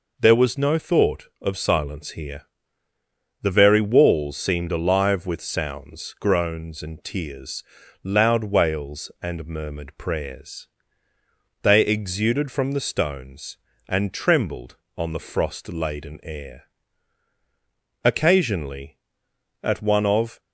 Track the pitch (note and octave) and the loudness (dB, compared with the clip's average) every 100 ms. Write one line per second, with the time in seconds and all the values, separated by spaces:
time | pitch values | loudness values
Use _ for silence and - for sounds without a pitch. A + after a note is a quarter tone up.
0 | _ _ A2 A#2 B2+ - C#3+ D#3+ - E3+ | _ _ 6 6 4 2 0 -2 2 2
1 | E2+ C#2 - _ F#2+ F#2+ - E2+ D2 D2 | 2 0 -14 _ -6 -4 0 0 -2 -10
2 | - - D2 D2 _ _ _ _ _ _ | -12 -10 -10 -12 _ _ _ _ _ _
3 | _ _ _ _ G2 F#2 G2+ G#2+ G#2 B2 | _ _ _ _ 0 6 8 8 6 6
4 | D3 D#2+ D2 D2 - F2 F2 E2 F2 F#2+ | 6 4 -2 -6 -2 -2 0 0 2 2
5 | G2 G2 F2+ E2 - - D2+ C#2+ D2 D2+ | 2 0 -2 -6 -4 -6 -6 -8 -14 -16
6 | - - G2+ F2+ E2+ E2 E2 D#2+ D#2+ D#2+ | -16 -4 2 2 2 -6 -10 -10 -12 -12
7 | - G2 D#2 C2+ C2 - _ - - _ | -8 -6 -6 -10 -12 -14 _ -20 -20 _
8 | F#2+ G2+ A2+ A#2 G#2+ G2 E2 D#2 C#2+ D2+ | -2 0 2 0 2 2 2 0 -8 -12
9 | - _ F2 E2+ D2+ D#2+ D2+ D2 C#2+ - | -16 _ -8 -6 -8 -8 -8 -10 -14 -10
10 | - D#2+ C#2+ C2 - - - _ _ _ | -6 -4 -6 -12 -16 -18 -20 _ _ _
11 | _ _ _ _ _ _ G#2 G#2 G#2 G#2+ | _ _ _ _ _ _ 4 4 4 0
12 | F#2+ F#2+ A2 B2 C#3+ - C3+ C#3+ - - | -4 -2 0 0 -2 -2 -2 -4 -4 -4
13 | D#2 C#2 C2 C2+ - - _ _ - G2 | -4 -4 -12 -16 -18 -18 _ _ -6 -2
14 | G2+ - - D#3+ F2+ C2+ A#1+ - _ - | -2 -2 2 2 0 -8 -12 -20 _ -6
15 | E2+ D#2 - F#2+ D#2 - - E2 D#2+ D2 | -4 -4 -4 -2 -2 -4 -10 -6 -4 -6
16 | D2 D#2 E2 D2+ C2+ B1 _ _ _ _ | -10 -12 -10 -10 -12 -16 _ _ _ _
17 | _ _ _ _ _ _ _ _ _ _ | _ _ _ _ _ _ _ _ _ _
18 | A#2+ - D#3 F#3+ A#2+ F#2+ C#2+ C#2 C#2 _ | -2 2 2 2 2 -4 -4 -8 -12 _
19 | _ _ _ _ _ _ A#2+ G#2 G#2 G#2 | _ _ _ _ _ _ -4 -2 2 2
20 | G#2 G#2 A#2 - _ | 4 2 0 -8 _